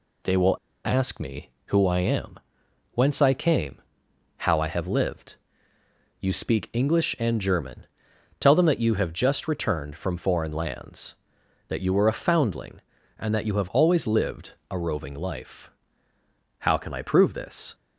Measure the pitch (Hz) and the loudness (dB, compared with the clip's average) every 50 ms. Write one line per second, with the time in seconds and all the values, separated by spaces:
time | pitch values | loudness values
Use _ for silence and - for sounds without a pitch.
0 | _ _ _ _ _ 95 95 92 90 92 - - _ _ _ _ _ - 113 131 | _ _ _ _ _ 0 2 4 4 2 2 0 _ _ _ _ _ 0 0 0
1 | 131 - - - 78 67 67 73 - _ _ _ _ - - 101 98 90 90 90 | 0 -2 -4 -6 -8 -8 -8 -10 -12 _ _ _ _ 0 2 2 4 4 2 2
2 | 90 104 139 117 67 - 90 - _ _ _ _ _ _ _ _ _ _ _ - | 2 0 0 -2 -4 -8 -16 -20 _ _ _ _ _ _ _ _ _ _ _ 0
3 | 127 147 143 - 147 131 135 - - 170 160 120 76 71 - - _ _ _ _ | 2 2 2 4 2 2 2 2 2 2 2 2 0 -4 -8 -16 _ _ _ _
4 | _ _ _ _ _ _ _ _ - 90 82 78 78 80 - 87 85 90 104 135 | _ _ _ _ _ _ _ _ 0 2 2 2 2 0 -2 -2 -2 0 0 0
5 | 107 67 67 - - - - _ _ _ _ _ _ _ _ _ _ _ _ _ | 0 -2 -4 -8 -18 -20 -20 _ _ _ _ _ _ _ _ _ _ _ _ _
6 | _ _ _ _ - 95 92 - - - 117 107 - _ - 117 131 143 160 170 | _ _ _ _ -2 -2 -2 -2 0 0 0 0 0 _ -2 -2 0 2 2 2
7 | 160 - - - 117 117 117 110 92 95 92 85 69 65 62 - - _ _ _ | 0 -2 -2 -2 -2 0 0 0 2 2 0 0 0 -6 -12 -14 -18 _ _ _
8 | _ _ _ _ _ _ _ _ - 135 156 170 180 165 139 - 117 117 107 92 | _ _ _ _ _ _ _ _ 4 6 6 6 4 2 2 2 2 0 2 2
9 | 98 82 82 - 123 131 147 - - - 156 - - 117 92 78 71 76 76 - | 0 -2 -2 0 0 0 0 -2 -4 -4 -4 -2 -2 -2 -2 -2 -4 -8 -10 -6
10 | - 95 87 87 - 95 90 85 80 80 76 78 82 76 58 50 50 50 - - | -4 -4 -4 -2 -2 0 0 0 -2 -4 -4 -4 -4 -4 -6 -8 -12 -16 -14 -14
11 | - - - _ _ _ _ _ _ _ _ _ _ _ 92 - 92 92 92 98 | -14 -14 -16 _ _ _ _ _ _ _ _ _ _ _ -6 -2 0 0 2 4
12 | 104 110 107 - - - 170 170 139 107 82 64 53 - - - _ _ _ _ | 2 2 0 0 0 0 2 2 2 0 -2 -6 -10 -12 -16 -20 _ _ _ _
13 | _ _ _ - - 110 107 107 - 107 98 104 95 92 - 127 156 165 180 170 | _ _ _ -6 -2 -2 0 0 0 0 0 0 -2 0 2 4 4 4 4 2
14 | - 110 110 107 78 69 58 - - - - _ _ _ 98 92 85 85 76 76 | 2 2 2 2 2 0 -4 -10 -14 -18 -20 _ _ _ -6 -4 -2 -2 -2 -4
15 | 76 71 69 71 87 92 76 62 - - - - - - _ _ _ _ _ _ | -6 -8 -8 -6 -6 -6 -6 -6 -10 -14 -18 -20 -20 -20 _ _ _ _ _ _
16 | _ _ _ _ _ _ _ _ _ _ _ _ - - 80 80 - 85 69 64 | _ _ _ _ _ _ _ _ _ _ _ _ 0 0 0 0 -2 -6 -8 -8
17 | 65 - - 160 196 127 - 58 50 - - - - - - _ _ _ _ | -6 2 4 4 4 4 0 -8 -12 -10 -12 -12 -12 -12 -14 _ _ _ _